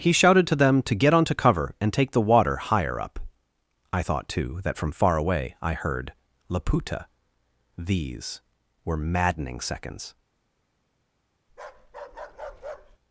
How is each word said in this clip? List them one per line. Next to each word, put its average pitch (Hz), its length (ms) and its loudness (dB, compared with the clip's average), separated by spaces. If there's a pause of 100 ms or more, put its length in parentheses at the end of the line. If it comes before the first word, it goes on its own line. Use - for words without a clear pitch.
He 170 120 4
shouted 185 340 6
to 160 80 2
them 135 260 4
to - 140 -2
get 135 180 4
onto 165 220 2
cover 85 440 2
and 107 140 0
take 139 160 0
the 110 180 2
water 107 280 6
higher 67 440 -2
up. - 200 -10 (720)
I 90 100 -2
thought, 78 300 -2
too, 73 340 -4
that - 140 -4
from 78 160 -4
far 87 240 2
away 78 460 -2
I 82 100 -2
heard 65 400 -6 (380)
Laputa. - 560 -4 (720)
These 82 640 -6 (420)
were 82 140 -4
maddening 78 640 -2
seconds. - 540 -12 (3000)